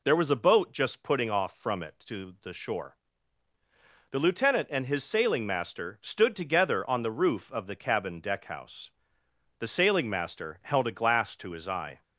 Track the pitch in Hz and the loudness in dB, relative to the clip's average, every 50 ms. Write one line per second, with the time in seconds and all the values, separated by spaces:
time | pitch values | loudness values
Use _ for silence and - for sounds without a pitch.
0 | _ 139 151 170 170 135 143 117 104 175 214 220 175 - - - 135 123 - _ | _ 4 2 4 4 2 0 4 6 6 6 6 4 0 -2 -2 -2 -2 -2 _
1 | - - 147 127 120 113 104 101 95 87 - _ - 113 104 92 85 76 _ _ | -2 0 0 0 2 0 0 0 0 -2 -6 _ -4 -4 -2 -2 -4 -10 _ _
2 | - - 113 98 95 92 92 _ - 95 87 - - - 110 85 69 67 _ _ | -12 -10 -10 -8 -8 -10 -14 _ -14 -12 -12 -10 -6 -6 -6 -6 -6 -8 _ _
3 | _ _ _ _ _ _ _ _ _ _ _ _ _ _ _ _ _ _ _ _ | _ _ _ _ _ _ _ _ _ _ _ _ _ _ _ _ _ _ _ _
4 | _ _ - 135 147 180 180 - 254 277 269 202 143 - 156 135 131 127 143 143 | _ _ -4 2 2 2 2 4 2 2 2 2 -2 -2 -2 -4 -2 -2 -2 -4
5 | - - - 214 240 233 180 127 110 101 95 87 85 - - - 87 87 104 _ | -2 -2 0 2 2 2 2 0 0 -2 -2 -2 -4 -6 -8 -10 -10 -10 -10 _
6 | - - - - 214 247 208 - 175 139 156 170 185 160 117 95 - - 127 123 | -10 -10 4 4 4 4 4 -4 -4 2 2 2 4 4 2 0 0 0 -2 0
7 | 117 113 110 127 185 180 123 95 - - 123 117 92 95 101 - - 135 117 104 | 0 -4 -2 0 0 0 0 -2 -6 -6 -8 -6 -6 -6 -10 -8 -2 0 0 0
8 | 92 95 87 82 80 101 98 98 - - 82 69 62 - - - - - _ _ | 0 -4 -8 -6 -4 -4 -4 -4 -6 -12 -12 -12 -12 -16 -16 -18 -18 -18 _ _
9 | _ _ _ _ _ _ _ _ _ _ _ _ 113 113 - - 180 202 202 180 | _ _ _ _ _ _ _ _ _ _ _ _ -6 -4 2 2 4 4 4 2
10 | 131 110 98 90 87 85 - - 82 80 78 - _ - 143 135 123 117 98 - | 0 0 -2 -2 -2 -4 -6 -10 -10 -10 -10 -14 _ 0 2 2 2 0 -2 0
11 | 113 113 117 117 104 - - - - 95 85 82 80 92 92 90 78 73 67 - | 2 4 4 4 2 -2 -8 -12 -10 -10 -8 -8 -4 -4 -4 -4 -4 -8 -12 -16
12 | _ _ _ | _ _ _